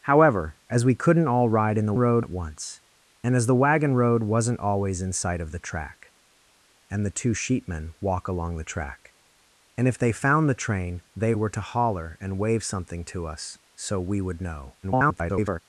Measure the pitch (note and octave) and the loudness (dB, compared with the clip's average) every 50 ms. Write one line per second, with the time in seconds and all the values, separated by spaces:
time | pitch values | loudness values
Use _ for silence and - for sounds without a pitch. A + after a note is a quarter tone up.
0 | - - C#3 D3+ D#3+ D3+ A#2 F#2+ D#2 D2+ - _ _ _ - B2 A#2 C3 A#2+ - | 2 6 6 8 8 8 6 2 -2 -4 -8 _ _ _ 0 2 4 4 2 4
1 | - E3+ E3+ E3+ E3 C#3 A#2+ B2 B2 A#2 G#2+ A2 G#2+ G#2+ G#2+ A2 G#2+ G#2+ G#2 A#2+ | 4 4 4 4 4 4 2 2 4 4 4 4 4 2 2 2 2 2 2 2
2 | B2 A#2+ A#2+ A#2 A2 - F2 F2+ E2+ D#2 D2+ - - - - - _ _ _ _ | 4 4 4 2 0 0 -6 -6 -6 -6 -8 -12 -14 -14 -14 -18 _ _ _ _
3 | _ _ _ _ - A#2+ B2+ B2+ A2+ A#2 C3 B2 C3+ C#3+ D#3 D#3+ D3+ C#3+ C3 B2 | _ _ _ _ 0 2 2 2 4 4 4 4 6 4 4 4 2 2 4 4
4 | A#2+ A#2+ A#2 A#2 A2+ G#2 G#2+ A#2 A2+ A#2+ A#2+ - - G#2 G2+ G2 G2+ G2 F#2+ F2 | 4 4 4 2 2 2 2 2 2 0 -2 -2 -2 0 0 0 0 -2 -2 -2
5 | F#2+ F#2 F#2 - - F#2 F2 E2+ E2+ D2+ D#2+ E2+ - - - E2 D2 C2+ - _ | -4 -4 -4 -2 -2 -2 -2 -4 -6 -8 -8 -10 -10 -8 -8 -8 -8 -10 -14 _
6 | - - _ _ _ _ _ _ _ _ _ _ _ _ _ _ _ _ G2 G#2 | -20 -20 _ _ _ _ _ _ _ _ _ _ _ _ _ _ _ _ -4 -2
7 | G#2 G2 - - - B2 G#2+ - - - B2+ A#2+ - - F2 D#2+ D#2 D#2+ - _ | -2 -2 -4 -2 -2 -2 -2 -2 -2 -2 -2 -2 -2 -6 -8 -8 -8 -10 -10 _
8 | G2 G2 F#2 F2+ - - F#2 F2 E2+ E2+ E2+ D#2+ D#2 - - - D#2 C#2 - _ | -4 -2 -2 -2 -4 -4 -4 -4 -4 -4 -6 -8 -8 -8 -8 -8 -8 -8 -12 _
9 | _ - _ _ _ _ _ _ _ _ _ _ _ _ _ - A#2+ B2+ A#2 - | _ -20 _ _ _ _ _ _ _ _ _ _ _ _ _ 0 0 0 0 2
10 | C3 A#2+ G#2+ - - C#3 C#3+ D#3 D#3 D3 B2 - - - G#2+ F#2+ F2+ F2 F2 F2 | 0 0 0 0 0 2 2 4 4 2 0 -2 -2 -4 -2 -2 -2 -6 -8 -10
11 | _ _ _ G2+ G#2+ A2+ A2+ G#2 G#2+ G#2 - G#2+ F#2+ - - A#2+ A#2+ A#2 G2+ F2 | _ _ _ -2 0 0 0 0 -2 -2 -4 -6 -8 -4 -2 0 0 0 -2 -4
12 | D#2+ E2 D#2+ _ G2 F#2+ G2 F#2+ G#2 A2 A2+ A2+ - - - F#2+ F2 - F2 E2+ | -6 -10 -12 _ -8 -6 -4 -2 0 0 0 0 -2 -4 -6 -6 -6 -8 -10 -10
13 | E2 - - F#2 E2+ D#2 D#2 - - - - _ _ _ _ - - - G#2 F#2+ | -10 -8 -8 -8 -8 -8 -10 -10 -14 -16 -16 _ _ _ _ -14 -6 -4 -4 -4
14 | F2+ F2+ G#2 G2+ F#2+ F#2 F2 E2 F#2 F2 D#2+ D2 C#2 C2 - _ - F#2+ A2 C3 | -2 -2 -2 -2 -2 -4 -4 -6 -6 -8 -8 -10 -12 -16 -18 _ -4 -2 2 2
15 | C3+ D3+ - - E2+ E2 G2 F#2 G#2+ G#2 F#2 E2 _ | 2 2 0 0 -4 -2 -2 -2 -2 -2 -4 -6 _